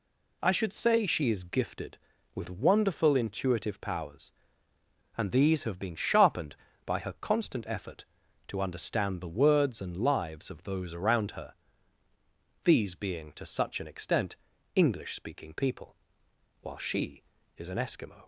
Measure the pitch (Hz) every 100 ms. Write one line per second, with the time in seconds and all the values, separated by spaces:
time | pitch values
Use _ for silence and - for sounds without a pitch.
0 | _ _ _ _ 180 185 214 - 233 233
1 | 208 - 131 101 90 131 117 - 76 -
2 | _ _ _ - 90 92 143 208 202 -
3 | 156 139 113 - 135 117 107 - 107 85
4 | 76 71 - _ _ _ _ _ _ _
5 | _ - 101 127 147 160 117 95 95 80
6 | - 214 190 - 76 - _ _ - 92
7 | 98 - - 220 - - 110 107 - 73
8 | - _ _ _ - 98 95 85 - 113
9 | 101 92 85 87 147 147 143 117 92 87
10 | 123 131 82 78 - 80 - 95 90 85
11 | 98 117 104 - 71 _ _ _ _ _
12 | _ _ _ _ _ _ - 139 101 87
13 | 98 85 76 - 95 - - - 78 -
14 | - 160 95 - _ _ _ - 156 87
15 | 71 - 85 - 78 - 135 - 73 _
16 | _ _ _ _ _ _ - - - 202
17 | 71 - _ _ _ - 85 95 127 -
18 | - -